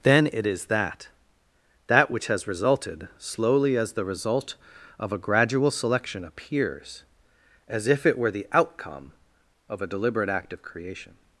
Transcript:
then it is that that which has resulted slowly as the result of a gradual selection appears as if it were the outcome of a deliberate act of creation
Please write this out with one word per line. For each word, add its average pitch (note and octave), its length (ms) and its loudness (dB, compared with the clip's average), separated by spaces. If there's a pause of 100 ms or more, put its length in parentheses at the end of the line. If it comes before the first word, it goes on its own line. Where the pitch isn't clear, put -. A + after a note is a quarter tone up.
then D3 280 6
it G#2+ 140 -4
is G2 200 -2
that G#2 420 -4 (800)
that C3+ 220 6
which A#2 180 -6
has G#2 200 -2
resulted F2+ 680 -2
slowly C3 580 0
as A2+ 180 -2
the G2+ 120 -4
result A2 500 -4 (420)
of G#2 140 -6
a G#2 60 -4
gradual A#2 540 2
selection A#2+ 520 -2
appears F2 800 -6 (640)
as A2 200 -4
if C#3 180 2
it D#3+ 120 4
were A#2 140 0
the G2 200 -8
outcome D2+ 640 -2 (540)
of G2+ 140 -8
a G2 60 -4
deliberate G#2 420 -2
act F#2+ 240 -4
of - 80 -14
creation - 600 -14 (180)